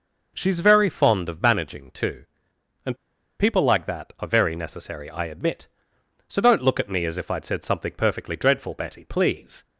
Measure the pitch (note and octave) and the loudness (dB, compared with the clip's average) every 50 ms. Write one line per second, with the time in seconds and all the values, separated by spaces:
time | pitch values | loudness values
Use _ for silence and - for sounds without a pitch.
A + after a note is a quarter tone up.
0 | _ _ _ _ _ _ _ - - F#3+ F#3 E3 E3+ G#3 G#3 G#3 G#3 F#3 - - | _ _ _ _ _ _ _ -2 -2 -2 -2 4 6 6 6 6 4 0 2 4
1 | D3 B2 A2 F#2+ F2 E2 E2 E2 G#2 A#2+ A2+ F#2+ D#2+ - - D#2 C2+ C2+ _ - | 4 4 4 4 0 -4 -4 0 2 2 2 2 -2 -6 -10 -16 -16 -16 _ -4
2 | - F#2 D#2+ - D2 _ _ _ _ _ _ _ _ _ _ _ _ C3 B2+ _ | -4 -4 -4 -8 -18 _ _ _ _ _ _ _ _ _ _ _ _ -8 -8 _
3 | _ _ _ _ _ _ _ _ G3 A3+ - G3 D#3 B2+ G#2+ F2+ - - F2 D#2+ | _ _ _ _ _ _ _ _ 0 2 2 2 4 4 2 2 0 -4 -6 -6
4 | D2+ _ - - F#2 E2 A2+ A2+ G2+ E2 E2 E2+ E2 D#2+ - F2 - - E2+ D2 | -8 _ -10 -10 -6 0 2 2 2 2 0 -4 -6 -8 -8 -12 -10 -10 -10 -10
5 | D2 D2+ D#2 E2+ F2 E2 D#2 E2 B2+ E3 - _ - _ _ _ _ _ _ _ | -10 -10 -6 -6 -6 -6 -6 -4 -4 -4 -4 _ -16 _ _ _ _ _ _ _
6 | _ _ _ _ _ _ - G3+ G3 A#3+ A3+ C#3+ B2+ B2+ B2+ - B2 - G2 F#2 | _ _ _ _ _ _ -4 2 4 4 4 4 2 0 0 0 -4 -2 -2 -2
7 | E2+ E2 E2 F2 F2 - F#2 E2 - - G2+ F2+ - - G2+ E2+ - F2 - - | -2 -2 -2 -4 -4 -4 -6 -6 -4 -4 -6 -6 -2 -4 -4 -4 -4 -8 -4 0
8 | A2+ G#2+ - - - - E2+ E2 - C3+ C#3 A#2+ - F#2+ E2 - F2 - - - | 0 0 0 -2 -8 -8 -6 0 2 0 0 0 -4 -12 -8 -8 -8 -8 -8 -14
9 | - _ - F3+ F#3+ C#3+ E2+ - - - - - _ _ _ | -14 _ -2 0 0 0 0 -4 -10 -16 -16 -16 _ _ _